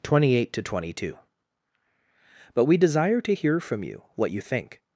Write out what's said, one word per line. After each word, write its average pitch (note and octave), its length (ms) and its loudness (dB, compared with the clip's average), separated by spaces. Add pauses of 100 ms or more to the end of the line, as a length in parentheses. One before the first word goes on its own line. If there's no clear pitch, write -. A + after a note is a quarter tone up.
Twenty D3 260 4
eight A#2+ 240 2
to A2+ 80 -6
twenty E2+ 380 -8
two E2 180 -8 (1400)
But A#2+ 120 4
we E3 120 4
desire E3+ 440 2
to G3+ 140 0
hear D#3+ 260 0
from G#2+ 240 -6
you A1+ 200 -12 (120)
what G#2+ 160 0
you G2 120 -6
think. - 400 -8 (140)